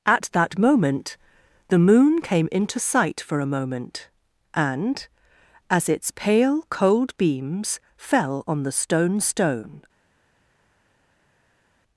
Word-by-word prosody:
At 210 - +3
that 170 0 +1
moment 200 - +2 0.5
the 185 - +3
moon 255 - +6
came 165 - 0
into 205 +6 -2
sight 245 0 +1
for 150 -4 -4
a 140 0 -4
moment, 130 -3 -7 0.4
and, 160 - -2 0.6
as 175 -2 +2
its 155 -2 -1
pale, 255 +9 +2
cold 215 +7 +1
beams 165 +3 -2 0.2
fell 140 - -1
on 155 -3 -3
the 135 - -4
stone 170 +8 0
stone. 150 - -2
175 Hz, 110 wpm, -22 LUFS, 140-220 Hz, 0.6 s, moon